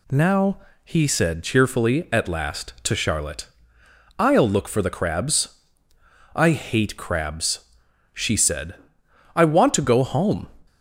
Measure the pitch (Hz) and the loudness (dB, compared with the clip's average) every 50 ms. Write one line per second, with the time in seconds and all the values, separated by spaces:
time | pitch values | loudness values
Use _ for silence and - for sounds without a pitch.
0 | _ - 131 139 160 185 196 196 196 196 190 - - - _ _ _ - - 165 | _ -2 0 2 2 2 2 2 0 0 -2 -4 -12 -20 _ _ _ -2 0 0
1 | 151 139 - - 98 82 82 82 - - - 135 131 123 - 123 117 117 127 156 | 0 0 0 0 0 -2 -2 -4 -8 0 4 4 4 4 2 0 0 2 0 0
2 | 180 - - 110 - 95 85 80 76 73 - - - - - - - - 113 - | -2 -2 -2 -2 -2 -2 -6 -4 -6 -6 -8 -10 -12 -14 -18 -10 -6 -4 -4 -2
3 | - 98 85 78 73 71 - - - - _ _ - _ _ _ _ - - _ | -2 -2 -4 -4 -6 -8 -10 -12 -16 -18 _ _ -20 _ _ _ _ -20 -20 _
4 | _ _ _ - 208 269 294 220 143 104 98 104 - - - 110 92 92 - - | _ _ _ -2 0 4 4 4 4 4 2 0 -2 -2 -4 -2 -2 -2 -2 -2
5 | 95 85 78 90 117 147 151 - - - _ _ _ _ _ _ _ _ _ _ | -4 -2 -2 -2 -2 0 -2 -2 -2 -4 _ _ _ _ _ _ _ _ _ _
6 | _ _ _ _ - _ - - 156 170 156 - - - - 110 107 - - - | _ _ _ _ -20 _ -2 2 2 2 2 0 -4 -2 0 0 0 0 -6 -12
7 | - - 87 80 78 76 76 80 - - - - _ _ _ _ _ _ _ _ | -6 -4 -4 -2 -2 -6 -6 -6 -4 -4 -6 -6 _ _ _ _ _ _ _ _
8 | _ _ _ - - - 113 95 - - 80 69 69 85 - - - _ _ _ | _ _ _ -8 -2 -2 0 2 2 0 0 -4 -8 -12 -14 -18 -20 _ _ _
9 | _ _ _ _ _ _ _ 165 170 156 147 175 233 285 - - 143 123 117 123 | _ _ _ _ _ _ _ 2 2 4 6 4 4 4 2 0 2 2 2 2
10 | 131 - - - 185 208 127 87 - - - - - _ _ _ | 2 0 0 0 0 0 0 -2 -6 -12 -18 -20 -20 _ _ _